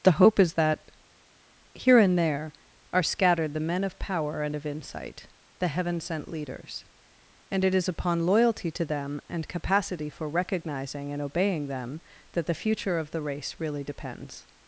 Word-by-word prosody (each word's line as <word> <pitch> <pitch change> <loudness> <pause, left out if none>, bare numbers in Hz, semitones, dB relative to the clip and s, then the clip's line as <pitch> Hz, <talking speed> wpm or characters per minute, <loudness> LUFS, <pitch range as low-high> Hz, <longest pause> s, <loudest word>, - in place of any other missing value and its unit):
The 190 - +9
hope 195 +6 +7
is 175 -4 +6
that, 155 -1 +1 0.8
here 255 -1 +7
and 185 -5 +6
there, 155 -2 0 0.4
are 185 0 +4
scattered 165 -3 +3
the 155 - -2
men 175 +4 -1
of 195 -2 -4
power 155 -5 -3
and 150 0 -2
of 150 0 -5
insight, 150 0 -9 0.3
the 180 - +1
heaven 175 +2 -1
sent 160 -2 -5
leaders; 150 -5 -8 0.6
and 190 -1 0
it 190 0 +4
is 185 -1 +2
upon 170 -1 0
loyalty 220 -3 +4
to 170 +1 -3
them 145 -1 -4
and 165 -2 -5
capacity 180 -4 -1
for 155 +1 -6
recognizing 145 -5 -3
and 145 0 -4
obeying 170 +1 0
them 135 +3 -6 0.3
that 170 -3 -1
the 170 - 0
future 195 0 -1
of 150 -2 -6
the 160 -2 -4
race 145 -1 -5
really 150 -3 -4
depends. 145 0 -10
165 Hz, 170 wpm, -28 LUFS, 150-180 Hz, 0.8 s, The